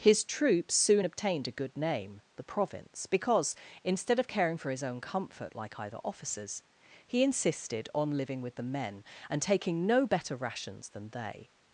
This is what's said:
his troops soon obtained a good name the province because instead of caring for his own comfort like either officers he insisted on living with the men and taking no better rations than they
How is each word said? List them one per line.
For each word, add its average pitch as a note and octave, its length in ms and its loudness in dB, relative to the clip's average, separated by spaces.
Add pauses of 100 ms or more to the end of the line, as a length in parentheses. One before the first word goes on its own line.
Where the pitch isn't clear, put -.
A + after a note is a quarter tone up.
his G#3+ 220 8
troops G#3 500 2
soon G#3 320 6
obtained F3 420 0
a C3+ 60 -6
good C3 240 -6
name A2 460 -2 (160)
the - 60 -12
province - 600 -4
because F#3+ 480 2 (300)
instead F#3+ 340 2
of B3 120 0
caring E3+ 280 2
for D3+ 140 -4
his C3 100 -2
own B2 200 -4
comfort - 540 -6
like A2 220 -8
either G#2 280 -8
officers - 580 -8 (420)
he B3 160 2
insisted E3+ 720 0
on D3 220 0
living C3+ 240 -2
with B2 160 -8
the B2 80 -6
men A#2+ 400 -6 (260)
and D3 120 0
taking F#3 440 2
no B3 220 4
better E3 300 -2
rations A2+ 500 -8
than G#2+ 220 -12
they G#2 400 -10 (240)